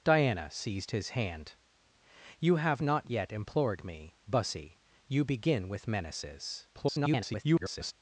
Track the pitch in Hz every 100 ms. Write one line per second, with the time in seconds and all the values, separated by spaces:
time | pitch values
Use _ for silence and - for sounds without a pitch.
0 | - 156 135 95 78 - 120 98 - 107
1 | - 127 98 80 76 - _ _ _ _
2 | _ - - - 165 170 160 131 147 147
3 | - 113 92 110 104 151 131 95 92 78
4 | 78 _ - 123 - 82 76 - _ _
5 | _ 135 139 127 160 127 92 101 - 104
6 | 82 - - - - - - - 143 156
7 | 143 143 98 104 147 165 - - - -